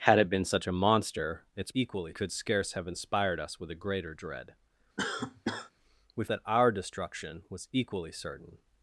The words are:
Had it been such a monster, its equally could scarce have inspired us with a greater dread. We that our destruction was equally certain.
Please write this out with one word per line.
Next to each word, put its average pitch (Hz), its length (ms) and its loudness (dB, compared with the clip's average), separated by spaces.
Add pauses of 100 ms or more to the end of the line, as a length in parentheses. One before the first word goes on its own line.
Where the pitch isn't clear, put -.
Had 110 120 10
it 98 140 6
been 95 140 2
such - 200 0
a 95 60 0
monster, 92 720 2 (120)
its 98 180 -6
equally 98 400 -2
could 90 220 -4
scarce 101 400 -2
have 87 160 -4
inspired 92 520 0
us - 200 -10
with 82 100 -10
a 85 60 -8
greater 90 400 -4
dread. 69 400 -12 (1600)
We 110 120 -2
that 107 180 -4
our 120 240 4
destruction 87 800 -6
was 92 220 -12
equally 98 400 -2
certain. - 460 -12 (240)